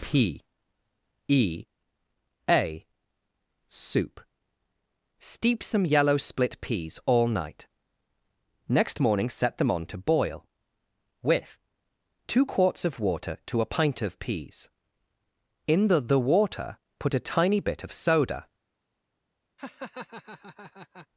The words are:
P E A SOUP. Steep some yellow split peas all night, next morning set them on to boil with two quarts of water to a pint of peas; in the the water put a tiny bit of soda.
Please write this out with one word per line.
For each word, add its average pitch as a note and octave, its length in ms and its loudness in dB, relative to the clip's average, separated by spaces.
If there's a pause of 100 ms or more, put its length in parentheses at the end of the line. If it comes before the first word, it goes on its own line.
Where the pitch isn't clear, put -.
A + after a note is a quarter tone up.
P G#2 400 2 (840)
E G#2+ 360 2 (880)
A F2+ 360 2 (840)
SOUP. - 500 -2 (1000)
Steep - 440 -2
some G3+ 220 0
yellow C#3+ 320 4
split - 420 -2
peas E2 460 -6
all A#2+ 220 4
night, F2 400 -4 (1000)
next D3 320 0
morning A2 300 2
set - 300 -2
them B2+ 120 2
on E2+ 140 0
to - 120 -12
boil F#2 480 0 (760)
with - 380 0 (680)
two C4+ 180 4
quarts F#3 420 2
of D#3 140 -4
water E2+ 380 -2 (100)
to A#2 140 0
a A2 40 2
pint D3+ 360 -2
of G2+ 180 -4
peas; - 500 -8 (1000)
in F#3+ 220 2
the F3 100 4
the C3 200 2
water C3+ 600 0 (200)
put - 140 -2
a D#3 320 0
tiny G3+ 140 2
bit E2 240 -4
of - 80 -12
soda. D3+ 580 0 (2750)